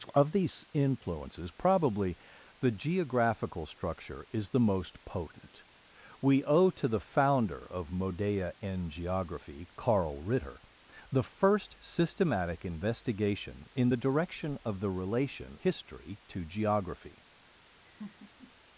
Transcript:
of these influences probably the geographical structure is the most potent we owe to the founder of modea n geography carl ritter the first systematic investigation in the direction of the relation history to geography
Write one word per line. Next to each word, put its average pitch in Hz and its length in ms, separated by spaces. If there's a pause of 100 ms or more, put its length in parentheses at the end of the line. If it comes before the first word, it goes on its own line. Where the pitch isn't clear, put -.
(140)
of 143 160
these 185 420
influences 87 760
probably 113 640 (420)
the 127 120
geographical 117 920
structure 76 640
is 107 180
the 135 100
most 98 460
potent - 580 (580)
we 135 220
owe 175 280
to - 160
the 110 120
founder 123 680
of 85 260
modea 92 680
n 92 280
geography 85 840
carl 80 480
ritter 82 380 (500)
the 127 120
first - 560
systematic 107 880
investigation 95 1080
in 123 160
the 127 80
direction 139 680
of 101 160
the 98 120
relation 92 680
history - 720
to 90 180
geography 95 800 (1500)